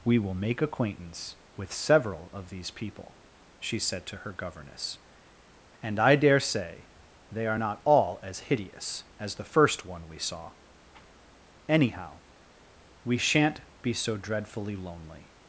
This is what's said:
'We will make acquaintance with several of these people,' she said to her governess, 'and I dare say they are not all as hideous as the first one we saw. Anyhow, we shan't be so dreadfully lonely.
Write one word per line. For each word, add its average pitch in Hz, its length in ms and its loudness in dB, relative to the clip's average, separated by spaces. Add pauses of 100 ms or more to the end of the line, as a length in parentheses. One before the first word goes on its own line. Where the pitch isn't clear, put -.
'We 120 160 6
will 98 140 0
make 104 280 -2
acquaintance 101 720 -4 (200)
with 98 160 -10
several 101 640 2
of 95 160 -12
these 92 220 -10
people,' - 440 -12 (440)
she - 200 -4
said 92 280 -4
to 101 100 -10
her 101 160 -12
governess, - 640 -10 (840)
'and 107 180 -4
I 127 160 10
dare 139 240 6
say - 480 -4 (440)
they 110 160 -2
are 110 120 0
not 107 260 -2
all 123 380 4
as 95 180 -10
hideous - 640 -4 (140)
as 104 180 -8
the 101 80 -10
first - 420 2
one 85 220 -12
we 80 100 -16
saw. 82 340 -8 (1160)
Anyhow, 101 520 2 (840)
we 120 140 2
shan't 151 440 2 (200)
be 120 120 0
so 110 240 -2
dreadfully 104 580 -4
lonely. 85 540 -12 (180)